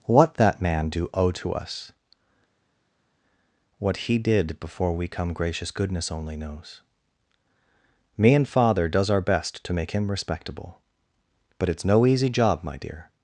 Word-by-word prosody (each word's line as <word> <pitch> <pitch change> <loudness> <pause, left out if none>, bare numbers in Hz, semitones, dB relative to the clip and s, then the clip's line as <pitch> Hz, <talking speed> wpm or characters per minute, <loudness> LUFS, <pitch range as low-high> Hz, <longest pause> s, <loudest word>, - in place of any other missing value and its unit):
What 155 +8 +6
that 100 -5 +3
man 80 -2 -1
do 85 +2 -4
owe 90 -1 +2
to - - -6
us: - - -8 1.9
what 95 -2 -3
he 120 0 +2
did 105 -9 0
before 85 +2 -3
we 85 +1 -5
come 85 -2 -5
gracious 85 +1 -4
goodness 95 -5 -3
only 80 -1 -8
knows! 75 +1 -13 1.4
Me 115 +5 +7
and 145 -3 +4
father 110 -9 +3
does 95 +5 +1
our 100 -2 +3
best - - -2
to 90 - -4
make 85 -1 -4
him 105 -1 -2
respectable: 100 -3 -7 0.8
but 95 - -2
it's 85 0 -3
no 105 +5 +5
easy 130 +1 +4
job, 110 -9 +2
my - - -9
dear. - - -13
95 Hz, 155 wpm, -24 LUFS, 85-110 Hz, 1.9 s, Me